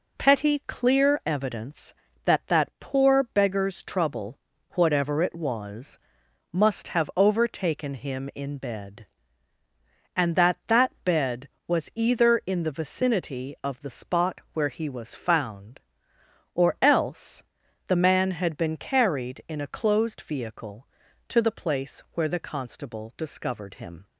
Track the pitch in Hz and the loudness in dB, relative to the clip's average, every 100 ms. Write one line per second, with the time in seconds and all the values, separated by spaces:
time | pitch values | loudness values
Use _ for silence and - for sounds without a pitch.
0 | _ - 269 277 302 294 - - 247 269 | _ 0 4 4 4 0 -6 0 2 4
1 | 277 285 - 143 131 117 117 - - _ | 4 2 -2 -2 -4 -4 -8 -12 -20 _
2 | _ _ - 160 _ 170 151 _ - 277 | _ _ 2 2 _ 2 2 _ -2 4
3 | 269 269 254 202 202 196 190 - - 190 | 4 4 2 2 2 2 -2 -6 -6 -2
4 | 156 120 101 - _ _ _ - 165 147 | -2 -2 -8 -10 _ _ _ 2 4 4
5 | 139 151 175 170 151 117 104 107 131 - | 0 0 0 -2 -4 -4 -6 -10 -12 -18
6 | _ _ _ _ _ 180 214 - - 180 | _ _ _ _ _ 2 2 2 -2 -2
7 | 151 - 202 208 233 - 180 151 143 135 | 0 4 4 4 -2 0 -2 -2 -4 -6
8 | 139 131 135 - 139 139 123 110 98 101 | -6 -6 -6 -6 -6 -6 -6 -6 -8 -14
9 | 104 _ _ _ _ _ _ _ _ _ | -20 _ _ _ _ _ _ _ _ _
10 | _ - 175 165 180 - - 226 254 _ | _ -2 0 4 2 2 2 2 2 _
11 | - 165 135 123 - _ - 170 - - | 0 2 0 -4 -10 _ -2 -2 -2 -2
12 | 226 240 240 233 - 180 160 143 156 - | 0 4 4 4 0 -2 -2 -4 -6 -2
13 | 254 214 - 127 131 - 143 139 139 - | 0 0 -2 -6 -6 -6 -6 -6 -10 -12
14 | - 175 180 - _ 160 147 - 156 123 | -2 0 0 -2 _ -2 -2 -2 -6 -6
15 | 113 - - 165 123 101 98 131 _ _ | -10 -6 2 2 0 -8 -16 -20 _ _
16 | _ _ _ _ _ - 175 - 285 233 | _ _ _ _ _ 2 2 4 4 4
17 | 113 - - - _ _ _ _ - 175 | 2 -6 -14 -16 _ _ _ _ -2 2
18 | 180 185 190 165 175 151 160 160 - 269 | 4 4 0 0 -4 0 -2 -2 -2 2
19 | 220 143 123 131 - 151 147 - 220 208 | 2 0 -4 -8 -8 -6 -6 -2 0 2
20 | 226 - - 143 113 - 110 104 - _ | 0 -6 -6 -6 -4 -8 -12 -12 -18 _
21 | _ _ _ 240 214 - 170 139 135 - | _ _ _ 2 2 -2 -2 -2 -2 -10
22 | _ - 156 170 - 143 127 - 131 110 | _ -4 -2 -2 -4 -6 -6 -8 -8 -8
23 | 110 - 156 - 139 120 101 - 92 87 | -10 -8 -8 -6 -6 -6 -10 -10 -12 -12
24 | - | -16